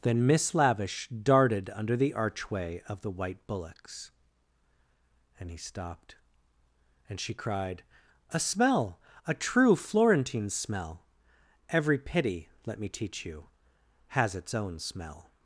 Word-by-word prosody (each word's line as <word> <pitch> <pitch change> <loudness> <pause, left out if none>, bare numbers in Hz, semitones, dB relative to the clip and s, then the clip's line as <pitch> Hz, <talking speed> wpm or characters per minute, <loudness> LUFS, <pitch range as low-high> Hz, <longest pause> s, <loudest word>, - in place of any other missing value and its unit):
Then 120 0 +3
Miss 160 +5 +4
Lavish 115 - +2
darted 120 -3 +4
under 110 +3 -2
the 135 +4 +2
archway 95 -5 -4
of 105 -3 -9
the 105 - -6
white 95 0 -8
bullocks, 90 -7 -10 1.3
and 90 -2 -12
he 85 - -13
stopped, 85 0 -11 0.9
and - - -9
she - - -4
cried: 95 -2 -5 0.5
"A 165 - -1
smell! 245 +10 +2 0.3
a - - +1
true 250 -5 +5
Florentine 160 - +3
smell! 90 -4 -5 0.6
Every 155 -3 +3
pity, 135 - -2 0.2
let - - -8
me - - -6
teach - - -7
you, 75 -3 -13 0.6
has 100 -4 +1
its 95 +7 -9
own 100 -8 -4
smell." 80 -4 -10
105 Hz, 130 wpm, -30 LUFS, 90-135 Hz, 1.3 s, true